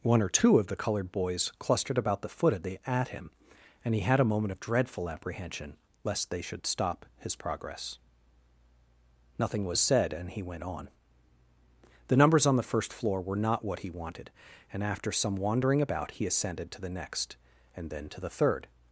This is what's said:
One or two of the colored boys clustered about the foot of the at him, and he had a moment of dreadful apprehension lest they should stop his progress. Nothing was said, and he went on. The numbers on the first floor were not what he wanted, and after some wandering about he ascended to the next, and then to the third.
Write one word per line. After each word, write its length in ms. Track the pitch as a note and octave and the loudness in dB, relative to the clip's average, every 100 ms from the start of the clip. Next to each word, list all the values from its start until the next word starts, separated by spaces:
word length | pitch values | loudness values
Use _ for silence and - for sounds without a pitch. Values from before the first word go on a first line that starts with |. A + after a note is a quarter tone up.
One 200 | A#2 A#2 | 6 4
or 60 | G2 | 4
two 280 | - A#3+ D3+ | 4 8 8
of 80 | |
the 100 | G2 | 4
colored 360 | G2 - G#2 F#2 | -2 0 0 -2
boys 400 | G2+ F#2 F2+ - - | -2 -2 0 -4 -4
clustered 380 | - B2 - B2 | 0 2 2 0
about 260 | G#2 G2+ | 0 -2
the 60 | - | -4
foot 240 | - E3 | 2 2
of 100 | G2 | 2
the 160 | F#2 F#2+ - | -4 -6 -2
at 220 | B2+ B2+ | -2 -2
him, 200 | - D#2 _ _ - - _ | -6 -12 _ _ -20 -20 _
and 80 | A#2 | -2
he 80 | A2 | 0
had 180 | F#2+ C3 | 4 4
a 60 | |
moment 260 | A2+ G#2+ G#2+ | 6 2 0
of 100 | F#2 | -4
dreadful 500 | - A#2 B2 - F2 | 0 0 0 -4 -6
apprehension 680 | D#2+ - F2 E2+ - D2 C#2+ _ _ | -6 -8 -8 -8 -10 -12 -14 _ _
lest 260 | A2 G2 - | -6 -4 -4
they 100 | F2+ | -6
should 240 | - G2 | -6 -6
stop 400 | - - F#2+ - - _ | -6 -2 -2 -2 -12 _
his 180 | - | -8
progress. 640 | - E2+ D2 - - - - _ _ _ _ _ _ _ _ _ _ _ _ _ - | -6 -6 -8 -8 -10 -12 -14 _ _ _ _ _ _ _ _ _ _ _ _ _ -4
Nothing 280 | A2+ A2 | -2 -2
was 160 | F#2+ E2+ | -2 0
said, 320 | - B2+ F2 | 4 4 2
and 160 | D#2 F2+ | -4 -8
he 120 | G#2+ | -8
went 220 | F2+ E2+ | -8 -8
on. 260 | F2+ F2 - _ _ _ _ _ _ _ _ _ _ _ - | -8 -10 -12 _ _ _ _ _ _ _ _ _ _ _ 2
The 100 | C3 | 6
numbers 300 | D3 D#3+ C#3+ | 8 6 4
on 80 | |
the 80 | B2+ | 2
first 300 | - A2+ - | 2 -2 -2
floor 280 | - A2 F#2+ | -4 -2 -2
were 140 | F#2 | -2
not 300 | G2 A2 A2+ | -2 0 0
what 160 | G#2 F2 | -2 -6
he 80 | F#2+ | -6
wanted, 420 | E2+ E2 - - _ - - _ | -8 -10 -12 -18 _ -20 -20 _
and 120 | G2 | -6
after 280 | G#2 G2+ G#2+ | -4 -4 -4
some 240 | - G#2+ | -2 0
wandering 460 | G2 G2 A#2 C3 C#3 | 0 0 2 2 2
about 320 | C#3+ D#2+ C2+ | 0 -2 -6
he 160 | - F#2+ | -4 -2
ascended 420 | - G2+ E2+ E2+ | 0 -2 -6 -10
to 100 | - | -8
the 80 | F#2 | -8
next, 460 | F2+ E2 - - - _ _ _ - | -8 -8 -8 -8 -12 _ _ _ -12
and 140 | E2 | -8
then 180 | D2+ D2+ | -8 -10
to 100 | - | -8
the 100 | F#2 | -10
third. 380 | - C#3+ D2+ - _ _ | 0 0 0 -8 _ _